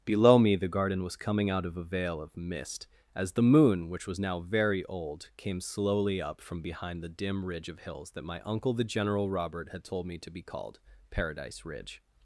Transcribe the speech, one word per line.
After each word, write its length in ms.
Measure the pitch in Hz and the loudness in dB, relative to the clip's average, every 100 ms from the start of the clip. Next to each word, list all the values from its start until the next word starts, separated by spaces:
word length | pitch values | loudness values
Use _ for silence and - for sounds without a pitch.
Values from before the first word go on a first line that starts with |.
Below 360 | - 104 117 123 | 0 8 10 10
me 160 | 107 | 8
the 120 | 95 90 | 4 0
garden 360 | 98 98 95 | 0 0 0
was 120 | 90 | -4
coming 340 | - - 104 101 | -6 -2 0 2
out 160 | 95 | 0
of 120 | 90 85 | -4 -8
a 60 | |
veil 380 | 85 92 90 82 | -6 -4 -2 -4
of 140 | 76 | -8
mist 520 | - 87 85 67 - - _ _ | -10 -8 -6 -8 -12 -14 _ _
as 180 | - 95 | -6 -2
the 100 | - | 4
moon, 440 | 120 147 143 90 82 | 8 8 8 4 -2
which 180 | 87 - | -8 -6
was 120 | 92 | -4
now 200 | 98 90 | -2 -4
very 440 | 87 110 107 95 | -2 2 2 0
old, 440 | - 92 78 73 - - | -4 -8 -8 -10 -16 -10
came 240 | 104 92 | -6 -6
slowly 600 | - - 101 104 101 95 | -6 -2 0 2 0 -2
up 200 | 76 78 | -4 -8
from 200 | - 87 | -10 -8
behind 420 | 82 80 87 87 | -8 -8 -8 -8
the 60 | 85 | -10
dim 360 | 82 98 98 | -6 -4 -4
ridge 240 | 92 85 80 | -4 -6 -10
of 100 | 78 | -12
hills 320 | - 73 73 | -12 -12 -12
that 120 | - | -12
my 180 | 80 85 | -10 -10
Uncle 320 | - 107 135 | -4 -2 0
the 100 | 117 | 0
General 460 | 113 110 104 101 101 | -2 0 0 0 0
Robert 400 | 92 85 85 82 | -2 -4 -6 -10
had 120 | 92 | -12
told 240 | - 95 90 | -8 -8 -6
me 100 | 85 | -10
to 140 | - | -12
be 100 | 87 | -14
called 380 | - 65 50 - - - _ | -12 -10 -10 -16 -20 -20 _
Paradise 540 | - 82 73 65 - | -4 -4 -6 -12 -12
Ridge. 360 | 82 67 50 - _ _ | -12 -12 -12 -16 _ _